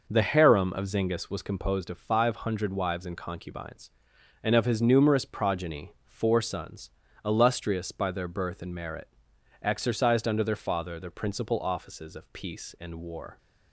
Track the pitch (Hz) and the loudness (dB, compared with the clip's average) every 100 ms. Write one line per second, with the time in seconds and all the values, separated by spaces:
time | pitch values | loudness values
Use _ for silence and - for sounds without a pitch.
0 | _ 107 104 151 156 107 92 - 98 98 | _ 0 4 6 8 8 4 -2 -2 -2
1 | 92 87 - 98 - 98 - 98 90 87 | -2 -4 -6 -8 -4 -4 -2 -2 -4 -12
2 | - 110 117 110 113 107 104 95 90 85 | -2 2 2 0 -4 -2 -2 -2 -2 -2
3 | 87 87 - 85 - - - - - _ | -6 -8 -8 -10 -10 -12 -14 -16 -20 _
4 | _ _ _ _ 113 117 110 110 117 131 | _ _ _ _ 2 4 4 2 6 6
5 | 147 139 - - 101 95 90 76 90 _ | 6 4 0 -4 -2 -2 -4 -8 -12 _
6 | _ - 113 117 - 90 - 104 - _ | _ -2 2 2 0 -8 -10 -16 -20 _
7 | _ _ 107 110 123 - - 95 - - | _ _ 0 4 4 4 -2 -2 -4 -2
8 | 98 92 90 90 92 87 90 87 85 78 | -2 -2 -6 -4 -4 -4 -8 -6 -6 -8
9 | - _ _ _ _ _ 104 107 123 110 | -12 _ _ _ _ _ -4 0 -2 2
10 | 120 117 113 107 104 107 - 85 85 85 | 2 2 2 0 0 -2 -2 -2 -4 -8
11 | 90 - 104 - 110 110 92 90 - - | -10 -6 -6 -4 -2 -2 -2 -4 -6 -14
12 | 80 90 - - 92 80 - - 85 85 | -12 -14 -16 -10 -10 -10 -14 -12 -10 -8
13 | 85 82 - - _ _ _ | -8 -10 -12 -16 _ _ _